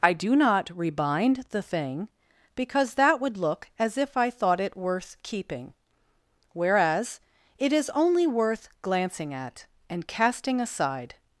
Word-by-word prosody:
I 170 +1 +8
do 195 +10 +1
not 215 - +5
rebind 170 - 0
the 210 - -3
thing, 165 +1 -5 0.5
because 255 0 0
that 280 +1 +6
would 270 -6 -3
look 160 -3 -3
as 225 0 -1
if 280 -1 -1
I 240 -1 +3
thought 205 -7 +1
it 195 0 -3
worth 185 -1 -5
keeping, 180 - -8 0.8
whereas 175 +3 +2 0.4
it 280 +1 +1
is 300 -2 +2
only 345 +4 +4
worth 225 -6 0
glancing 185 -5 -2
at 130 -2 -11 0.2
and 170 -2 -7
casting 245 +3 +1
aside. 135 - -3
205 Hz, 140 wpm, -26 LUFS, 170-255 Hz, 0.8 s, I